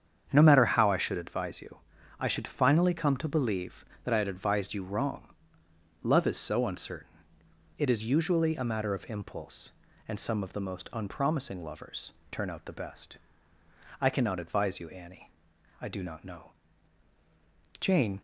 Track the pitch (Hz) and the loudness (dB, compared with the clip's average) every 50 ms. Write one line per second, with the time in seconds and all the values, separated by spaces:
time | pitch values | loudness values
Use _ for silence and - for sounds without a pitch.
0 | _ _ _ _ _ - - 143 160 160 143 135 120 104 - - 110 101 98 92 | _ _ _ _ _ 2 6 8 8 10 10 8 6 4 4 4 4 4 4 2
1 | - - 98 87 85 - - 92 90 90 80 - - - - - _ _ - - | 0 -2 -2 -4 -4 -4 -6 -4 -4 -4 -8 -10 -14 -14 -16 -20 _ _ -20 -20
2 | - - - - 131 127 - - 113 - - - 131 131 147 165 180 180 170 - | -20 -20 -10 -6 -4 -2 -2 -2 -4 -8 0 4 6 6 6 6 4 2 0 2
3 | - 139 139 - - 151 151 160 135 113 101 92 90 95 - - - - - - | 0 0 0 0 -2 -2 0 0 0 0 0 -2 -4 -6 -12 -18 -20 -20 -20 -10
4 | - 127 117 110 104 98 92 95 - 104 104 107 98 - - 101 92 92 101 107 | -4 -2 0 0 0 -2 -4 -2 0 0 2 2 0 -2 -6 -6 -6 -4 -2 -2
5 | 135 143 - - - - - _ - _ - - _ _ - _ _ _ _ _ | -2 -2 -4 -8 -14 -20 -20 _ -20 _ -20 -20 _ _ -20 _ _ _ _ _
6 | - 113 127 131 - - 98 - - - 104 117 127 104 87 - - - 90 82 | 0 4 4 4 4 2 0 0 0 0 0 0 0 -2 -2 -4 -4 -4 -6 -12
7 | - - - - - _ - - - - - _ _ - - - 151 131 120 104 | -12 -18 -20 -20 -20 _ -20 -20 -20 -20 -20 _ _ -20 -4 -2 2 2 2 0
8 | 110 113 131 160 160 180 175 165 165 160 156 - 123 117 113 110 107 107 98 92 | 2 2 2 2 2 2 2 2 2 0 0 -2 -2 -2 -2 -2 -2 -2 -2 -4
9 | - - 113 104 98 - - 85 73 - - - - - - _ - _ _ - | -4 -6 -6 -6 -6 -8 -10 -10 -10 -8 -10 -10 -10 -12 -14 _ -20 _ _ -18
10 | - - 107 101 - - 113 104 98 92 - 104 98 95 92 90 - - - 113 | -8 -8 -4 -4 -2 -2 0 -2 -2 -2 -4 -4 -4 -4 -4 -6 -8 -8 -6 -6
11 | 104 98 - - 139 147 165 147 - - 98 90 82 78 76 - - - - - | -6 -6 -4 -2 0 0 0 0 -2 -4 -6 -6 -8 -8 -10 -10 -14 -12 -12 -12
12 | - - _ _ _ - - - 104 92 85 80 _ - 85 - 92 78 - - | -12 -12 _ _ _ -12 -6 -6 -6 -6 -6 -8 _ -12 -10 -8 -10 -10 -10 -14
13 | - - - - _ _ _ _ _ _ _ _ _ - - _ - - - - | -16 -16 -18 -20 _ _ _ _ _ _ _ _ _ -20 -20 _ -20 -20 -8 0
14 | 135 135 - 143 123 107 92 90 82 - - 101 104 98 92 - 87 80 - 92 | 0 0 2 2 0 0 -2 -4 -6 -2 0 0 0 0 -2 -6 -10 -10 -12 -14
15 | 87 87 95 - - - _ _ _ _ _ _ _ _ _ - 127 107 95 104 | -16 -16 -18 -20 -20 -20 _ _ _ _ _ _ _ _ _ -12 -10 -8 -6 -6
16 | 90 87 80 80 - 95 87 85 - - _ _ _ _ _ _ _ _ _ _ | -6 -6 -8 -10 -12 -14 -14 -14 -16 -20 _ _ _ _ _ _ _ _ _ _
17 | _ _ _ _ _ _ _ _ _ _ _ _ _ _ _ - - - 190 170 | _ _ _ _ _ _ _ _ _ _ _ _ _ _ _ -2 2 4 4 4
18 | 120 101 95 104 | 4 2 0 -2